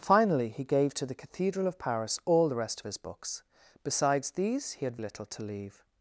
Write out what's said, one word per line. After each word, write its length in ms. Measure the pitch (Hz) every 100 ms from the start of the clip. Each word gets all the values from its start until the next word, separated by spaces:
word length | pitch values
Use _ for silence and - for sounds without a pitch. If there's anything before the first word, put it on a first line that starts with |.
Finally 480 | - 202 220 147 117
he 140 | -
gave 320 | 131 139 143
to 100 | -
the 80 | 131
Cathedral 540 | 127 - - 190 190 190
of 100 | -
Paris 420 | 131 113 110 -
all 240 | - 165 160
the 60 |
rest 260 | 120 110 -
of 60 |
his 120 | 107 -
books. 460 | 90 90 - - _ _ - _
Besides 480 | 147 - 143 143 -
these 420 | - 202 269 -
he 120 | -
had 120 | 131 120
little 260 | 107 - 104
to 180 | -
leave. 400 | 107 101 101 _ _ _